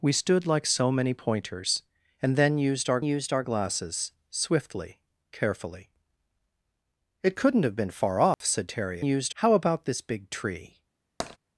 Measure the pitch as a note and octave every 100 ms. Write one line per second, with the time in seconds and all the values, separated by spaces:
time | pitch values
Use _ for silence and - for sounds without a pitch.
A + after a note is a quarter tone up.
0 | D3 C#3 - F#3 E3+ D3+ - - B2+ C3
1 | B2+ B2+ - A2 - F#2 - - _ _
2 | _ _ C3 C3 D3 D3 C#3 C3+ - B2+
3 | D3 C#3+ C3+ C3+ B2 A2 G2 - E2+ -
4 | - _ _ - - E3 - G2 E2+ -
5 | _ _ _ - A2 F#2+ F2 F2 F#2 _
6 | _ _ _ _ _ _ _ _ _ _
7 | _ _ F#3+ F#3 C4+ C4 C3+ G2+ F#2+ -
8 | G2+ F#2+ F3 D#3 - - F2+ - F#2+ F2
9 | C#3+ C#3 C3 - A3+ G#3 E3+ E3 - B2
10 | - A2 G2 - G#2+ E2+ - _ _ _
11 | _ _ - - _